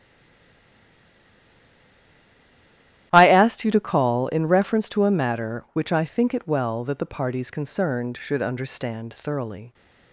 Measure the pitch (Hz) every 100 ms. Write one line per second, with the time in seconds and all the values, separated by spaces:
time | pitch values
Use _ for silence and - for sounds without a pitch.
0 | _ _ _ _ _ _ _ _ _ _
1 | _ _ _ _ _ _ _ _ _ _
2 | _ _ _ _ _ _ _ _ _ _
3 | _ 175 175 185 226 - 220 208 - 156
4 | 127 120 131 160 160 185 196 220 - 214
5 | 202 185 127 117 113 117 - 160 156 165
6 | 160 - 240 247 - 143 120 113 120 139
7 | - - 127 127 127 - 143 - 175 123
8 | 120 123 - 143 107 127 131 - 123 113
9 | 113 - - 143 117 104 117 _ _ _
10 | _